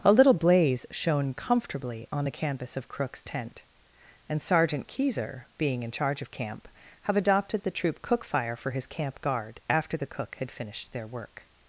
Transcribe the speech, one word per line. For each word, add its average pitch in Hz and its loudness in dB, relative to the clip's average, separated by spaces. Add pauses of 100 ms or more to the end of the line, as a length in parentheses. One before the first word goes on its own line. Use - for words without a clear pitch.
A 190 8
little 254 8
blaze 165 4
shone 143 0
comfortably 131 -2
on 143 -2
the 143 -2
canvas 139 -4
of 127 -6
Crook's - -4
tent, - -8 (640)
and 151 0
Sergeant 160 2
Keyser, 139 -4 (140)
being 127 0
in 117 -6
charge 139 -2
of 127 -10
camp, 110 -8 (320)
have 202 0
adopted 196 2
the 190 -2
troop - -2
cook 240 0
fire 120 -2
for - -6
his 127 -4
camp - -6
guard 113 -4
after 151 2
the 139 -4
cook - -8
had 127 -4
finished - -10
their 113 -6
work. - -12 (180)